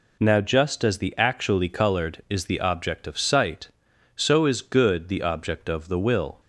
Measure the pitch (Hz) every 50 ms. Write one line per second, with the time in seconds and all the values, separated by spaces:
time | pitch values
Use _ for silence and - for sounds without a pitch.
0 | _ _ _ _ 110 107 107 104 101 - - 131 143 147 - - - 110 95 -
1 | 98 85 - - 113 123 127 - - - 104 92 90 87 - - 110 104 95 87
2 | 82 82 80 - _ _ 101 95 - - 90 - - 92 87 82 - 87 80 -
3 | - - - - - - 147 139 120 90 76 - - - _ _ _ _ _ _
4 | _ _ _ - - - 147 160 160 147 123 107 - _ - 131 127 104 90 85
5 | 80 90 95 87 - 85 82 78 - - 82 - - - 82 80 80 87 92 90
6 | 95 117 123 101 78 67 - _ _